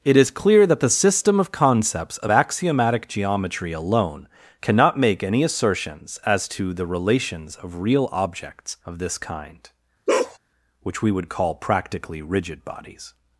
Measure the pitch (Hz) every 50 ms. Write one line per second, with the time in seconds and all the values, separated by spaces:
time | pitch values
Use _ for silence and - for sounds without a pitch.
0 | _ 143 131 135 135 - - - - 196 214 208 202 175 156 - - 123 - -
1 | - 196 190 - - 214 202 196 185 - - - 151 135 123 110 110 - - 85
2 | 82 - - - - 107 107 123 147 - - - 180 170 151 127 117 117 120 113
3 | - _ - 107 101 98 101 98 95 87 - - - 85 80 80 82 90 110 117
4 | 98 82 73 78 - _ _ _ - - _ _ - - 107 113 143 151 - 139
5 | 131 113 98 - - 95 104 127 156 160 - - - 107 92 - - - 76 80
6 | 82 - - - - 110 104 98 - - - - 98 92 90 87 90 85 90 87
7 | 90 101 117 131 - - 92 82 80 78 - - - 90 87 87 92 110 131 139
8 | 131 - - 90 95 92 - - - 71 - - _ - - _ _ 87 87 85
9 | 90 87 - - - - 87 76 76 76 82 - - - _ _ _ _ _ _
10 | _ - - 269 262 - - _ _ _ _ _ _ _ _ _ _ 90 - -
11 | 110 107 101 92 87 - - - 92 82 78 - - - 107 92 - - - 85
12 | - - 82 78 76 78 92 98 87 85 76 - _ - - - - - - -
13 | - - _ _ _ _ _